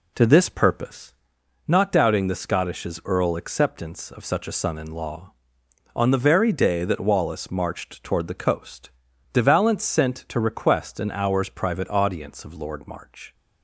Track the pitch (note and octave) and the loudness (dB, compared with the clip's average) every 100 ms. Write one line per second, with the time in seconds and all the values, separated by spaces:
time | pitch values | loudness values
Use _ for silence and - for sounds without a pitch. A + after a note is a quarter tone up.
0 | _ - A2+ D#3 - - G2 - - - | _ 2 6 6 6 2 2 2 -12 -14
1 | - _ _ _ _ _ - F3 G3 E3+ | -20 _ _ _ _ _ 0 2 4 2
2 | A#2 G#2 F#2+ F2+ - F#2+ F2+ F2 F2 E2+ | 4 2 0 -4 -2 -2 -2 -4 -8 -10
3 | - F#2 F2+ E2+ - - C#3+ - D#2+ E2 | -2 0 2 -2 -6 -2 -2 -2 -10 -10
4 | - - - F2+ - - F2+ D#2+ D#2 D#2+ | -14 -14 -6 -6 -6 -4 -4 -4 -8 -8
5 | D#2+ D#2 F#2 _ _ _ _ _ _ - | -8 -10 -16 _ _ _ _ _ _ 0
6 | A#2+ C3 C3+ E3+ A3+ D#3 G2+ F2 F2+ G#2 | 2 4 4 4 2 2 2 2 0 0
7 | G2+ G2 E2 D#2+ - F#2+ F2 - - - | 2 0 0 -6 -6 -2 -2 -4 -12 -16
8 | - F2+ E2+ F#2 - - - - - _ | -4 -2 -2 -2 -2 -2 -8 -20 -20 _
9 | _ _ _ C3 A#2+ D#3+ A3 G#3 - - | _ _ _ 2 4 4 2 0 -2 0
10 | C3 C3 - B2 A2 - - F#2 - - | 0 -2 -6 -2 -2 0 2 2 -2 -6
11 | G#2 G2 G2 F#2+ F#2+ - F#2 F2 F#2 G2+ | -6 -2 0 0 -2 -4 -4 -4 -2 0
12 | G2+ F2 C#2+ - - D2+ D2+ D2+ - D#2 | 0 -2 -12 -14 -16 -10 -8 -8 -10 -16
13 | - - - _ _ _ | -18 -20 -20 _ _ _